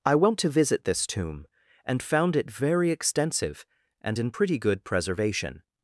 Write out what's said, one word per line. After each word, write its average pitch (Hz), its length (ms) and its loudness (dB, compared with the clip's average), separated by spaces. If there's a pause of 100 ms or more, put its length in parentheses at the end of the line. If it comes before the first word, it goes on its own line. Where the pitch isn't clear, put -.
I 139 100 4
went 202 240 4
to 175 100 0
visit 147 360 2
this - 220 0
tomb, 78 400 -6 (400)
and 127 180 -2
found 165 320 0
it - 160 0
very 170 400 0
extensive, 147 760 -2 (360)
and 110 180 -2
in 117 140 -2
pretty 175 300 0
good 101 240 0
preservation. 90 800 -2 (200)